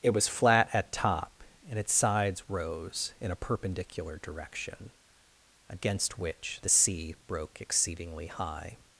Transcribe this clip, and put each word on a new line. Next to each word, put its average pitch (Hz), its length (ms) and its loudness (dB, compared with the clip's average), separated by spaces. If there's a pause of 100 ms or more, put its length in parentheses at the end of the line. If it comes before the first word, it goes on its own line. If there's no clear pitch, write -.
It 123 80 6
was 107 160 4
flat 113 460 6
at 104 180 2
top, - 520 -2 (260)
and 113 80 -4
its - 160 0
sides 101 560 4
rose 82 720 -4
in 110 80 -2
a 87 60 -2
perpendicular 87 800 -4
direction, - 760 -10 (800)
against - 480 0
which - 440 -6
the 95 80 -2
sea 80 480 4 (100)
broke 78 340 -6
exceedingly 80 680 -2
high. 80 500 -8 (240)